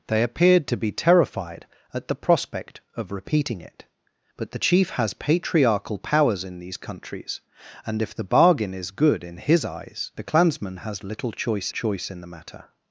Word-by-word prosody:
They 110 +1 +2
appeared 175 +6 +5
to 120 - -1
be 110 -2 -2
terrified 125 - +2 0.3
at - - -6
the - - -1
prospect - - -1
of - - -7
repeating 115 - -2
it, - - -19 0.5
but - - -7
the - - -6
chief 180 +1 +4
has 110 -5 -1
patriarchal 130 - +1
powers 115 -4 +2
in 90 -2 -10
these 90 +1 -8
countries, - - -9 0.4
and 110 0 -3
if 110 0 -4
the 110 - -4
bargain 110 - +5
is 90 -1 -6
good 145 - +2
in 85 0 -12
his 155 - +3
eyes 85 -5 -8
the - - -8
clansman 150 - +2
has 105 +1 -8
little 110 +4 -5
choice 105 -6 -3
choice 100 -4 -3
in 90 -2 -10
the 85 - -13
matter. 85 -2 -15
110 Hz, 175 wpm, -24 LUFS, 95-150 Hz, 0.5 s, appeared